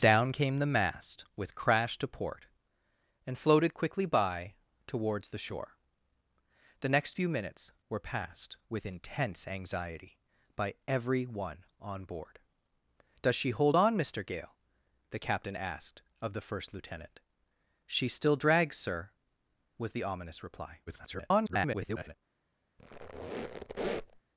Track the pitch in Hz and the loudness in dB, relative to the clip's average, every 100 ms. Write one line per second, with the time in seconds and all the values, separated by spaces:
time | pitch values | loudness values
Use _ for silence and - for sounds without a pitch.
0 | 113 107 127 127 139 135 143 123 90 - | 8 8 4 2 2 2 2 4 2 0
1 | - - - - 95 - - 110 117 - | -10 -10 -12 -8 -6 0 4 4 2 -2
2 | - - 87 - - _ _ _ _ _ | -6 -4 -6 -6 -18 _ _ _ _ _
3 | _ _ - 127 156 151 165 - 160 - | _ _ -10 0 6 8 6 0 -2 0
4 | 185 131 95 87 95 - _ _ - 123 | 4 4 4 0 -8 -14 _ _ -6 -2
5 | 107 104 - 107 - 85 - _ _ _ | 0 -2 -4 -8 -6 -6 -8 _ _ _
6 | _ _ _ _ _ _ _ _ 135 139 | _ _ _ _ _ _ _ _ 2 4
7 | - - 180 143 95 - - _ _ 107 | 2 0 0 0 -4 -8 -12 _ _ -6
8 | - 120 87 - - - _ 110 101 90 | -4 -6 -6 -8 -10 -12 _ -6 -6 -10
9 | - - 123 87 - 95 92 92 85 82 | -8 -4 -2 -2 -6 -8 -4 -4 -4 -10
10 | 92 _ _ _ _ - 101 - - 131 | -14 _ _ _ _ -4 -4 -4 -2 -2
11 | 117 131 123 107 92 78 - _ 104 95 | 2 0 0 -4 -6 -8 -18 _ -10 -8
12 | 90 85 78 - _ _ _ _ _ _ | -6 -8 -8 -16 _ _ _ _ _ _
13 | _ _ 131 120 135 113 147 160 214 220 | _ _ 2 2 0 4 6 6 6 4
14 | 143 - 95 90 - _ _ _ _ _ | -2 -4 -6 -8 -8 _ _ _ _ _
15 | _ 113 - 101 104 98 95 73 - - | _ -6 -2 -2 -2 -6 -6 -6 -10 -14
16 | _ _ 113 101 - 101 - 95 - 80 | _ _ -6 -6 -6 -8 -6 -10 -12 -12
17 | 76 - _ _ _ _ _ _ - - | -12 -20 _ _ _ _ _ _ -6 -2
18 | 127 - 151 143 151 165 156 - - 85 | 0 2 4 4 6 4 4 0 -2 -4
19 | 85 _ _ _ _ _ _ - 113 123 | -6 _ _ _ _ _ _ -6 -4 -2
20 | 95 92 85 - 90 - 76 82 - - | -2 -4 -6 -10 -10 -10 -12 -12 -14 -14
21 | - 92 - 202 220 110 95 101 - 107 | -10 -10 2 2 4 0 2 0 -2 -6
22 | - - _ _ _ _ _ _ 120 - | -6 -14 _ _ _ _ _ _ -20 -16
23 | - - - - 113 - - - - - | -14 -12 -8 -8 -8 -10 -12 -4 -2 -4
24 | - - _ | -6 -20 _